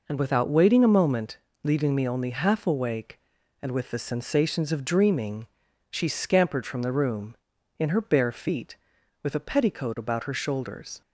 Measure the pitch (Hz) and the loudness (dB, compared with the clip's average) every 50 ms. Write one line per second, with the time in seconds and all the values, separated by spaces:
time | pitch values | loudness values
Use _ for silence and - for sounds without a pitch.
0 | _ - 147 135 139 131 139 123 120 - 147 156 175 202 233 254 247 233 208 196 | _ -6 -4 -4 -2 2 2 2 2 4 4 6 6 6 6 6 6 6 6 6
1 | 180 147 131 117 110 - - _ _ _ _ _ - 147 151 147 151 143 139 139 | 4 4 2 0 -2 -8 -12 _ _ _ _ _ -2 -2 0 2 2 0 0 0
2 | 131 123 123 127 123 127 120 127 147 190 220 214 - 185 151 131 127 120 113 113 | 0 -2 -2 -2 -4 -4 -4 -2 0 0 0 2 0 -2 -2 0 -2 -4 -4 -6
3 | 110 - - _ _ _ _ _ _ _ _ _ - 131 123 131 120 - - 117 | -8 -12 -20 _ _ _ _ _ _ _ _ _ -8 -4 -4 -4 -4 -4 -6 -6
4 | - - 123 120 120 - - 147 151 156 - 170 160 143 165 143 131 - 175 185 | -4 -4 -6 -6 -4 0 0 0 2 2 -2 -4 -2 -2 -4 -4 -2 0 2 4
5 | 202 208 190 139 110 104 104 107 113 _ _ _ _ _ _ _ _ _ - - | 4 4 2 0 -2 -4 -6 -10 -12 _ _ _ _ _ _ _ _ _ -6 -4
6 | 180 151 - - - - 185 185 180 - - 131 113 - - 123 120 123 127 143 | -4 -4 -4 -6 -2 2 4 4 4 2 0 -6 -6 -4 -4 -4 -2 -2 0 0
7 | 143 127 113 104 101 110 117 _ _ _ _ _ _ _ _ _ 160 147 170 220 | 0 0 -2 -4 -8 -10 -14 _ _ _ _ _ _ _ _ _ -2 0 0 -2
8 | 208 _ 156 139 123 120 - - - 165 175 120 - _ - _ _ _ _ _ | 2 _ 2 4 4 2 -2 -4 -4 -4 -4 -4 -6 _ -18 _ _ _ _ _
9 | _ _ _ _ - 143 - 147 - - - 285 240 202 - - 139 117 113 127 | _ _ _ _ -6 -4 -4 -4 -6 0 0 2 2 2 0 0 -6 -4 -4 -4
10 | 110 117 117 117 - 139 135 - - - 139 135 123 107 - - - - - - | -4 -2 -2 -2 -2 -4 -6 -4 -2 -2 -2 -2 -4 -6 -10 -12 -12 -16 -18 -18
11 | _ _ | _ _